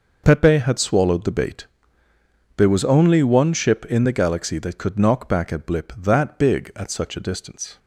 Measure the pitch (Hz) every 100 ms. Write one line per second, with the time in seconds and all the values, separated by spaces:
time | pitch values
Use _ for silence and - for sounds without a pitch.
0 | _ _ 151 147 160 151 127 123 - 101
1 | 92 87 101 - 65 - - _ _ _
2 | _ _ _ _ _ - 101 98 131 139
3 | 170 170 131 123 156 165 - 110 - 117
4 | 123 123 87 85 - 82 87 - 98 101
5 | 107 127 - 92 82 80 - 82 - 110
6 | 92 123 147 _ 139 73 67 - 95 -
7 | 85 - - 92 - - - -